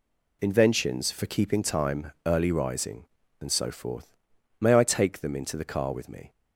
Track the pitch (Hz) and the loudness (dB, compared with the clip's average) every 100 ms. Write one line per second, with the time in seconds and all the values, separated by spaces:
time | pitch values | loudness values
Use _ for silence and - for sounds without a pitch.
0 | _ _ _ _ 104 101 117 110 69 64 | _ _ _ _ 0 6 6 4 -2 -4
1 | - - 101 - 101 104 104 80 71 71 | -6 -6 -4 -2 0 0 0 0 -2 -4
2 | 78 _ - 82 87 80 65 64 - 55 | -8 _ 0 2 2 0 -2 -4 -8 -10
3 | - _ _ _ 71 - 60 - 60 60 | -18 _ _ _ -4 -4 -4 -6 -10 -10
4 | - _ _ _ _ _ 110 120 120 - | -12 _ _ _ _ _ 6 6 6 2
5 | 101 - 76 69 67 78 76 - 67 64 | 0 0 -6 -6 -6 -8 -6 -4 -4 -6
6 | - 50 - _ _ | -10 -18 -18 _ _